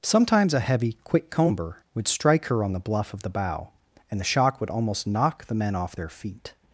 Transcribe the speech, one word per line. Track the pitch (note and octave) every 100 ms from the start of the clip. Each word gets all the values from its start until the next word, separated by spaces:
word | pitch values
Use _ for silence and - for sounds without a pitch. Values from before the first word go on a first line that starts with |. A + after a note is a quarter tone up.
Sometimes | - G#3+ A#3 G#3+ G3
a | C#3+
heavy, | A2+ B2+ A#2 -
quick | - B2+ -
comber | - E3 F#2+ E2 - _
would | A2+ G#2+
strike | - D3+ D#3+
her | - A#2
on | G2+
the | F#2
bluff | G2 G#2+ G#2
of | G2
the | -
bow, | F#2+ F#2 D#2 - _ _ _ _
and | G#2
the |
shock | F#2 C#3+ C3 -
would | G#2+
almost | A2 A2+ G2+
knock | - G#2 D3 -
the | -
men | A2+ G#2
off | F#2+ F2
their | - -
feet. | - F#2+ F#2 - _ _